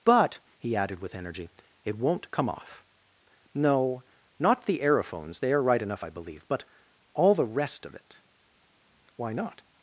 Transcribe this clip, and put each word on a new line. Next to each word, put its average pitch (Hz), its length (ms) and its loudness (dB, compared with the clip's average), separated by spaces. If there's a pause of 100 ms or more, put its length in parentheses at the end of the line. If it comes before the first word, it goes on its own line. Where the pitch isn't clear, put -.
But," 233 360 6 (200)
he 117 160 -2
added 98 240 0
with 92 160 -10
energy, 87 340 -10 (340)
"it 107 140 -4
won't 143 340 -2
come 131 180 -2
off. - 340 -12 (680)
No, 131 500 0 (360)
not 202 260 2
the 180 160 0
aerophones, 92 580 0
they 131 140 0
are 143 80 4
right 123 200 4
enough 101 220 -6
I 85 60 -10
believe, 82 400 -14
but - 160 -2 (500)
all 190 200 4
the 156 100 2
rest 123 400 -4
of 76 100 -14
it." - 220 -20 (1000)
"Why 117 160 -6
not?" - 300 -8 (200)